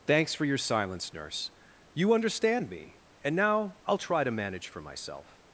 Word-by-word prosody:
"Thanks 150 +2 +5
for 155 - -1
your 140 -1 +2
silence, 100 -8 -1
nurse! 75 -2 -6 0.4
You 190 +9 +5
understand 225 +1 +2
me! - - -15 0.2
And 145 +3 0
now 210 0 +2
I'll 200 - +3
try 165 -5 +1
to 125 - -1
manage 100 -5 -5
for - - -13
myself. - - -12
155 Hz, 175 wpm, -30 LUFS, -, 0.4 s, Thanks